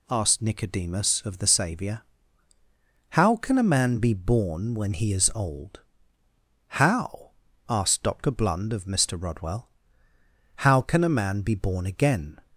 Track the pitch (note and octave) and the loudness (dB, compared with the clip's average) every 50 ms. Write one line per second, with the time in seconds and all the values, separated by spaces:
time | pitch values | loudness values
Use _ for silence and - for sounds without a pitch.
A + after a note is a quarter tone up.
0 | _ - B2+ A2+ G#2 - - - A2+ A2 G#2+ - - F#2 - G2+ F2 E2+ F2 G2+ | _ -4 -2 0 2 2 0 2 0 -2 -2 -2 -6 -4 -4 -6 -4 -4 -4 -2
1 | G#2 - - - - G#2+ F#2+ - - - - - G2 E2 E2 E2+ G2 G2+ G#2+ A2+ | -2 -2 -2 -2 -4 -8 -8 -2 0 2 2 2 0 -4 -6 -6 -6 -8 -8 -8
2 | _ _ _ _ _ _ _ _ _ _ _ _ _ _ _ _ _ _ _ _ | _ _ _ _ _ _ _ _ _ _ _ _ _ _ _ _ _ _ _ _
3 | _ _ - D#3 F3 G#3+ A#3+ A3 - - C4 C4 A#3 G3+ D3 C3 B2+ B2 B2 A2+ | _ _ 2 4 4 4 4 0 0 0 2 2 4 4 4 4 4 2 2 2
4 | A2 A#2+ A2 F#2+ F2 G2+ A#2+ A#2 G2+ F2 D#2 E2 G#2 A#2 A#2+ G#2+ G#2 G2 G2+ E2 | 2 2 0 0 2 2 2 2 2 0 -2 -4 -4 -4 -4 -2 -2 -2 -2 -2
5 | A2 G2+ G2 F#2 - - - A2 G2+ E2+ D2 C#2 D2+ F#2+ - - _ _ _ _ | 0 0 2 2 2 0 0 0 -6 -6 -6 -10 -14 -16 -18 -20 _ _ _ _
6 | _ _ _ _ _ _ _ _ _ _ _ _ _ _ - - C#3 E3+ A3+ B3+ | _ _ _ _ _ _ _ _ _ _ _ _ _ _ 2 4 4 4 4 0
7 | - - - - - - _ _ _ _ _ _ _ - A#2+ G#2 F#2 - - - | -4 -8 -12 -16 -20 -20 _ _ _ _ _ _ _ -2 0 0 2 0 0 0
8 | - G#2+ - - - C#3+ B2 - A2+ G2 E2 F2 G2+ A2 A#2 G#2 F#2 F#2+ G2 F#2 | 0 -4 -4 0 -2 -2 0 0 0 0 0 -2 -4 -6 -6 -6 -6 -4 -2 -2
9 | - - F#2+ E2+ F#2 F2 E2 - E2 D#2+ F#2 A2+ - _ _ _ _ _ _ _ | -2 -2 -4 -8 -8 -8 -8 -8 -6 -6 -6 -6 -8 _ _ _ _ _ _ _
10 | _ _ _ _ _ _ _ _ _ _ _ - - C#3 C3+ C3 B2+ - - E3+ | _ _ _ _ _ _ _ _ _ _ _ 2 4 6 6 6 4 2 2 2
11 | F3 E3+ D#3 A#2+ G2+ F#2+ G2 G#2 G2 A2+ A2 G2 - G2+ F#2 F#2 F2+ F#2+ F#2 - | 2 2 2 2 0 0 -2 -2 0 -2 -2 0 0 -2 -2 -2 -4 -4 0 2
12 | C#3+ C#3+ C3 F2+ D2 D2+ - - _ _ _ | 2 2 2 0 -4 -10 -14 -18 _ _ _